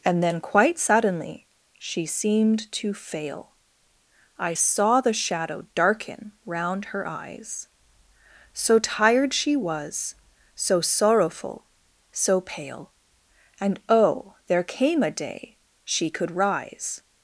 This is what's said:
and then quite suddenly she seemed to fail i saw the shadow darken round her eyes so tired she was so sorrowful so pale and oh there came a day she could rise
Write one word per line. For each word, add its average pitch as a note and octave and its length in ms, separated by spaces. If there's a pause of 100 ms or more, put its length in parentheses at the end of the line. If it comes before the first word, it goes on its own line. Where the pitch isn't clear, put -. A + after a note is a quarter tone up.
and F3 200
then E3+ 180
quite C4 380
suddenly - 680 (300)
she - 280
seemed A3 680
to G3+ 200
fail - 600 (840)
i E3+ 160
saw G#3+ 480
the B3+ 120
shadow E3 640
darken G#3 580 (140)
round F3 400
her G3 200
eyes - 600 (880)
so - 240
tired A#3 560
she D4 220
was D#3+ 600 (380)
so - 260
sorrowful - 840 (460)
so F#3+ 280
pale C#3+ 520 (680)
and G3 280
oh G#3 480 (120)
there F3+ 160
came C4+ 380
a D#3 80
day - 480 (260)
she - 260
could E3 220
rise F3+ 680 (220)